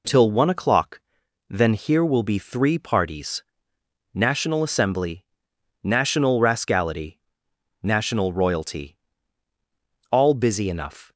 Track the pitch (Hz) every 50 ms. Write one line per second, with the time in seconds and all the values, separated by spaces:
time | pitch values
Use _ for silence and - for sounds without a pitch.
0 | _ - - 131 117 110 104 113 143 175 185 175 - 143 110 87 78 _ - -
1 | _ _ _ _ _ _ _ _ _ _ 98 98 117 113 110 101 - - 151 160
2 | 170 160 135 120 107 104 104 98 - - - 123 135 143 165 165 - - - 98
3 | 87 80 78 73 69 - - - _ _ _ _ _ _ _ _ _ _ _ _
4 | _ _ _ - 110 123 143 - - 160 156 156 156 147 - - 110 98 92 92
5 | 90 87 82 90 _ _ _ _ _ _ _ _ _ _ _ _ - 101 113 123
6 | 139 - - 156 143 131 127 117 117 113 117 - - - 104 92 87 82 78 80
7 | 78 78 _ _ _ _ _ _ _ _ _ _ _ _ _ _ - 101 110 107
8 | 107 - 120 107 95 92 85 92 92 90 87 82 78 - - 78 71 69 _ _
9 | _ _ _ _ _ _ _ _ _ _ _ _ _ _ _ _ _ _ _ _
10 | _ _ - 127 139 147 147 123 120 117 101 104 104 95 85 82 73 73 - -
11 | - _ _